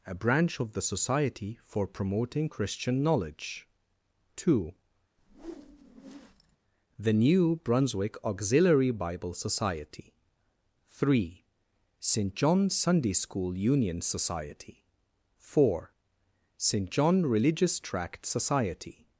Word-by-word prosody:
A 95 - -9
Branch 140 - +1
of 115 -4 -5
the 95 - -5
Society 115 +2 -1
for 100 -2 -4
Promoting 105 +11 -3
Christian 125 +2 -3
Knowledge. 130 - -2 0.7
Two. 80 - +1 2.3
The 110 +1 +1
New 165 +8 +4
Brunswick 115 -4 0
Auxiliary 130 - +4
Bible 90 -4 -7
Society. 90 -6 -4 0.8
Three. 110 -12 -1 0.5
Saint 100 -3 +1
John 180 - +3
Sunday 175 - +2
School 90 +1 -2
Union 100 -5 0
Society. 75 -1 -4 0.5
Four. - - +1 0.7
Saint 95 -5 +1
John 165 - +3
Religious 160 - +2
Tract 90 -3 -8
Society. - - -2
110 Hz, 90 wpm, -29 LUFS, 95-145 Hz, 2.3 s, New